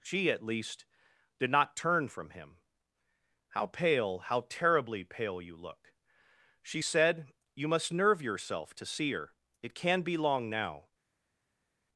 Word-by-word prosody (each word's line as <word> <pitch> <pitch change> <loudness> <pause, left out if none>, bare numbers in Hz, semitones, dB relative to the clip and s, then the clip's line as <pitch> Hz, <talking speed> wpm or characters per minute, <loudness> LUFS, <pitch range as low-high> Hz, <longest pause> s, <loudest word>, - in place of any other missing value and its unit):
She, 180 -1 +1
at - - -4
least, 110 0 -5 0.5
did 130 - +1
not 145 +2 +4
turn 165 -4 +2
from - - -12
him!" - - -18 0.9
How - - -1
pale, 95 -2 +1
how 120 +5 -2
terribly 140 - +2
pale 90 0 -6
you 85 -1 -15
look!" 85 +2 -16 0.7
she 160 - -5
said. 160 0 +4 0.3
"You 145 +2 -3
must 165 +1 +1
nerve 200 +1 +5
yourself 110 -8 -5
to - - -12
see - - -1
her - - -6 0.3
it 120 - -11
can 180 +1 +2
be 170 -1 -1
long 135 -7 +1
now 105 -10 -4
145 Hz, 145 wpm, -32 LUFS, 110-170 Hz, 0.9 s, nerve